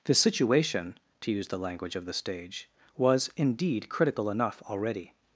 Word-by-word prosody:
The - - +4
"situation," 130 - +4 0.2
to 115 - -2
use 100 -3 -3
the 95 - -5
language 90 -1 -6
of 90 -2 -6
the 90 - -7
stage, 90 0 -6 0.3
was 130 0 +4
indeed 135 - 0
critical 130 -10 +1
enough 110 0 -1
already. 105 -3 -4
105 Hz, 155 wpm, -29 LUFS, 95-130 Hz, 0.3 s, The